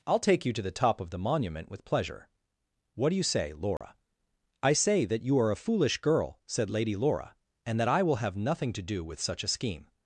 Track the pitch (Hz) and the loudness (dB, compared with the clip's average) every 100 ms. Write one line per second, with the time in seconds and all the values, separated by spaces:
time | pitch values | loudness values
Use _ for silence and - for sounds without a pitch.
0 | - 220 214 180 127 113 95 - 123 - | 2 2 4 4 2 -2 -6 2 2 2
1 | 87 90 101 156 98 78 - 101 - 143 | -4 -4 0 0 -2 -6 -10 -14 -2 -2
2 | 95 52 - _ _ _ _ _ _ - | -2 -8 -18 _ _ _ _ _ _ -2
3 | 143 190 - 110 76 76 98 90 - _ | 0 0 0 0 -2 -4 -4 -4 -6 _
4 | _ _ _ _ _ _ 131 147 - 208 | _ _ _ _ _ _ 2 2 4 2
5 | 104 110 120 139 110 101 - 226 131 - | 2 -2 2 4 4 0 0 2 2 2
6 | 147 151 73 - - - 101 107 113 98 | 2 2 0 -8 -6 -4 -2 0 0 0
7 | 139 87 - _ _ _ - 113 117 160 | 0 -2 -6 _ _ _ -4 0 2 2
8 | 180 120 113 95 110 165 131 101 90 101 | 2 0 -2 -2 -2 -2 -4 -4 -4 -6
9 | 80 78 - 87 101 - 127 76 - _ | -6 -6 -4 -4 -4 -4 -4 -6 -14 _